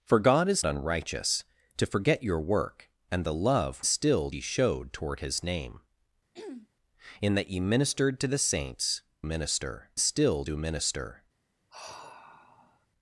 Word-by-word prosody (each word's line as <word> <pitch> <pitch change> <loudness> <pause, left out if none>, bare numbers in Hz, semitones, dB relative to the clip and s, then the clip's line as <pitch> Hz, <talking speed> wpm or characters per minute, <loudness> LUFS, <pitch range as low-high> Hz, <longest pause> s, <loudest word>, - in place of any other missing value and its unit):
For 115 - +5
God 140 - +6
is 200 -2 +3
unrighteous 80 +2 -1 0.3
to - - +2
forget 135 +8 +1
your 90 -7 -1
work 75 - -2 0.2
and 90 -1 -2
the 80 - -1
love 90 - 0
still 70 - +3
ye - - -7
showed - - -1
toward - - -6
His 65 - -3
name, 85 -7 -6 1.4
in 100 -1 +2
that 100 -1 -1
ye 95 -1 -4
ministered 135 +6 +2
to 140 - 0
the 140 +2 0
saints, 70 - +1 0.2
minister 80 -1 -3
still 70 - +3
do 75 +1 -5
minister. 80 -1 -3
90 Hz, 130 wpm, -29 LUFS, 75-130 Hz, 1.4 s, God